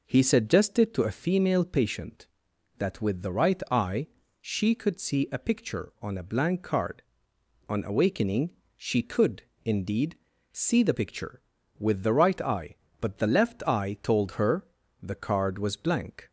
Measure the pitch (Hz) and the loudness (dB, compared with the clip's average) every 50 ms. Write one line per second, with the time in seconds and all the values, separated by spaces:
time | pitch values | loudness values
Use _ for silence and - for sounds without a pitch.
0 | _ _ - 131 127 - - 123 110 107 - 190 208 - _ - 226 226 - - | _ _ 2 2 4 6 4 2 4 6 4 4 4 4 _ 2 2 2 2 0
1 | 120 104 - - - 175 185 196 190 185 185 185 175 180 - 147 117 104 - - | 0 0 -2 -4 -2 0 2 2 2 2 2 2 0 0 0 0 0 0 -2 -8
2 | 82 - - _ - _ _ _ _ _ _ _ _ _ _ _ 98 95 - - | -10 -12 -12 _ -20 _ _ _ _ _ _ _ _ _ _ _ -6 -6 -6 -4
3 | 110 104 98 90 92 95 90 104 143 185 190 185 - - 127 120 98 92 95 113 | -4 -2 -2 -2 -6 -4 0 0 2 0 0 -2 -4 -2 0 0 0 0 -2 -4
4 | 156 _ _ _ _ _ _ _ - - - - 208 220 226 - - 208 175 - | -6 _ _ _ _ _ _ _ -12 -10 -4 0 0 0 0 0 -2 -4 -4 -4
5 | - - - 139 139 - - - _ - 226 - - - - 90 - - _ _ | -6 -2 -2 -2 0 -2 -4 -6 _ -4 -4 -4 -4 -8 -6 -6 -8 -10 _ _
6 | - 104 98 92 90 98 110 120 147 170 185 180 - - - 120 87 - - - | -8 -8 -6 -6 -6 -4 -2 0 0 0 0 -2 -4 -2 -2 0 0 -2 -8 -14
7 | _ _ _ _ _ _ _ _ _ _ _ _ _ - 110 104 - 95 101 117 | _ _ _ _ _ _ _ _ _ _ _ _ _ -4 -2 -2 -2 -2 0 2
8 | 170 196 185 - - 95 98 117 151 175 - _ _ _ _ _ - - - 123 | 2 2 2 0 -2 0 2 0 -2 -2 -6 _ _ _ _ _ -8 0 0 0
9 | 117 - - - 226 - 95 - _ _ _ _ _ 117 107 101 92 95 104 113 | 0 0 2 2 2 2 2 -6 _ _ _ _ _ -2 -2 0 0 -2 -2 -2
10 | 143 165 - _ _ _ _ _ _ _ _ - - - 240 233 233 180 123 - | -2 -2 -6 _ _ _ _ _ _ _ _ -8 -2 2 2 4 4 2 0 0
11 | 104 - - - - - - - _ _ _ _ _ _ _ - 104 110 104 95 | -4 -6 -6 -12 -12 -12 -12 -18 _ _ _ _ _ _ _ -2 0 0 0 2
12 | 95 110 113 139 165 190 185 - - 139 113 90 82 - - _ _ _ _ _ | 0 0 4 4 4 2 2 -2 -4 -4 -4 -4 -6 -10 -16 _ _ _ _ _
13 | - 104 95 - 110 104 123 180 233 233 - - - 165 127 104 98 101 104 - | -6 -6 -2 -2 0 2 4 4 2 2 -2 -6 -2 -2 0 0 0 -4 -6 -4
14 | - - 117 107 101 95 - - 107 107 139 190 - _ _ _ _ _ _ _ | 0 2 2 2 2 0 -2 0 0 0 0 -2 -6 _ _ _ _ _ _ _
15 | - 92 98 - - - 104 98 98 98 92 101 104 104 98 - - 165 175 120 | -10 -10 -10 -8 -4 -2 0 0 0 -2 -2 -2 -4 -4 -4 -4 -2 -2 -2 -2
16 | 78 - - - - _ | -4 -8 -14 -18 -20 _